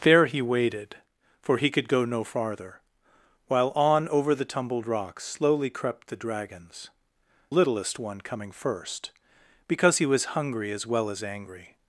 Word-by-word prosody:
There 165 +1 +10
he 150 -3 -2
waited, 120 -4 -1 0.5
for - - +2
he 145 - +3
could 145 +1 0
go 125 -3 +3
no 120 -2 -2
farther, 105 -6 -6 0.7
while 125 0 +3
on 155 +2 +5
over 145 0 +3
the 135 0 -3
tumbled 125 -3 -4
rocks 105 -6 -4
slowly 145 -2 +1
crept 125 -1 -6
the - - -8
Dragons 100 -7 -9 0.6
littlest 135 - +2
one 105 -4 -8
coming 105 -4 -9
first - - -6 0.6
because 175 +1 +5
he 160 - +3
was 135 -2 +3
hungry 120 -9 -3
as 105 +2 -5
well 115 -3 0
as 100 +2 -7
angry. 100 -4 -11
120 Hz, 155 wpm, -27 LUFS, 105-145 Hz, 0.7 s, There